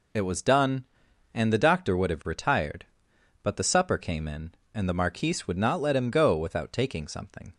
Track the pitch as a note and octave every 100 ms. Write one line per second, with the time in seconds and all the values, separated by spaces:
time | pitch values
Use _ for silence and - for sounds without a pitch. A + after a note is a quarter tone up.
0 | _ A2 F#2 F2+ - C3+ C3+ C3 - _
1 | _ _ _ A2+ A2 A2 D3+ F3+ - F2+
2 | F#2 D#2 E2 D#2+ - B2+ D2 - - _
3 | _ _ _ _ G#2 G2 F2+ F#3 F3+ F2
4 | - D#2+ D#2 D2+ E2 _ _ A2+ F#2 F2
5 | F2+ - D#3+ E3+ - F2 A2 F3 D3 C3+
6 | B2 D3 D3 D#2+ E2 E2+ D2+ - C3+ E2
7 | D2+ - G#2+ - G2